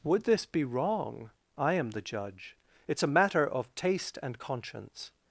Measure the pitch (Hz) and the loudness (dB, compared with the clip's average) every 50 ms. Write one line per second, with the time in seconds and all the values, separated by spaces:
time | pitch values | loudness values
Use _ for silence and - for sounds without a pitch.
0 | - 151 180 220 208 240 - - - _ - 170 147 123 120 123 147 196 220 202 | 4 2 2 2 4 4 2 2 2 _ -2 -2 0 0 0 0 0 2 0 0
1 | 139 110 117 117 117 110 _ _ _ _ _ - 143 151 180 180 135 113 104 107 | -2 -4 -6 -10 -12 -14 _ _ _ _ _ 0 2 2 2 2 0 0 -4 -6
2 | - - - 107 101 101 95 92 - - - _ _ _ _ _ _ - 143 - | -6 -4 -6 -4 -4 -6 -8 -12 -18 -20 -20 _ _ _ _ _ _ -4 0 0
3 | - 147 139 170 196 196 - 165 147 - - 131 117 - _ - - 185 196 180 | 2 4 6 6 6 6 4 2 2 2 0 -4 -4 -4 _ -2 0 0 0 0
4 | - - - - - 123 120 - - - 135 120 - - - 113 101 - _ - | -2 -8 -10 -8 -8 -8 -8 -8 -6 -6 -6 -6 -6 -10 -10 -12 -12 -12 _ -16
5 | - - _ _ _ _ | -16 -16 _ _ _ _